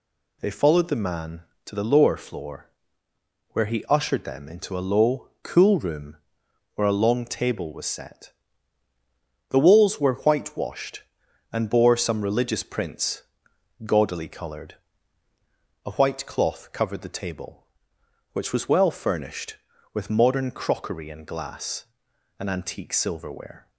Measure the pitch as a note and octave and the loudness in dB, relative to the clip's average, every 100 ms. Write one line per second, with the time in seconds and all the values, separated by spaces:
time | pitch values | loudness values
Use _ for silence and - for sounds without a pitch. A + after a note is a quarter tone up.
0 | _ _ _ _ G2+ - D3 F3 E3+ B2+ | _ _ _ _ -8 2 4 4 2 -2
1 | F#2+ E2+ D#2+ E2 _ _ - G2+ A2 C#3+ | -2 -4 -6 -10 _ _ -10 -6 2 6
2 | B2+ D#2+ - D2+ D2 C#2 - _ _ _ | 6 2 -8 -10 -10 -12 -18 _ _ _
3 | _ _ _ _ _ - G#2 A2+ - D3 | _ _ _ _ _ -4 -2 -2 2 0
4 | - C3 - C2+ C#2+ F2 - F#2 F#2+ G2+ | 2 -4 -4 -10 -12 -12 -8 -6 0 4
5 | A#2 B2+ - _ - - G3 F#3+ F#2+ D2+ | 4 2 -10 _ 2 6 6 4 0 -6
6 | D2 - _ _ _ _ _ - G#2 G2+ | -12 -18 _ _ _ _ _ -2 0 4
7 | A2+ B2 A#2 - B2 G#2+ D#2+ D2+ - - | 4 2 -2 -4 -2 -2 -6 -8 -8 -8
8 | C2+ - - _ _ _ _ _ _ _ | -12 -16 -20 _ _ _ _ _ _ _
9 | _ _ _ _ _ C3+ D#3 A3 G3+ - | _ _ _ _ _ 6 8 8 6 4
10 | C#3 B2 D3+ D3+ G2+ - C2 - - - | 0 2 2 2 -2 -6 -8 -8 -14 -14
11 | _ _ _ _ _ A2+ A2 A#2+ A#2+ A#2 | _ _ _ _ _ -4 2 6 6 6
12 | - A2 G2+ G#2 A#2+ G#2+ - - E2+ - | 0 -2 0 0 -2 -4 -4 -6 -6 -4
13 | - - _ _ _ _ _ _ A2 G#2+ | -6 -6 _ _ _ _ _ _ 2 4
14 | G#2 F2 D#2+ - E2 D2+ D2+ - _ _ | 4 -2 -8 -8 -10 -10 -14 -18 _ _
15 | _ _ _ _ _ _ _ _ - - | _ _ _ _ _ _ _ _ -10 0
16 | C#3 C3+ - - F2 - - - G#2 F#2+ | 0 0 -8 0 0 0 -18 -4 -4 -2
17 | F2+ - F2+ D2 C2+ - _ _ _ _ | -10 -8 -8 -8 -14 -16 _ _ _ _
18 | _ _ _ - - B2+ - D#3+ F#3+ - | _ _ _ -6 -4 -4 2 4 2 0
19 | G#2+ E2+ C#2 - - - _ _ _ G#2 | -2 -2 -6 -12 -14 -16 _ _ _ -6
20 | F#2+ G#2+ B2 C3 C3 - - - - E2 | -2 2 4 2 -6 -6 -2 -2 -4 -10
21 | D2+ D#2 D#2 E2 D2 - - - _ _ | -10 -12 -8 -8 -8 -10 -12 -12 _ _
22 | _ _ _ _ G2 F#2 - - E2+ - | _ _ _ _ -4 -4 -6 -10 -6 -4
23 | G#2 E2 D#2 C#2+ G1+ - _ | -2 -4 -8 -10 -14 -16 _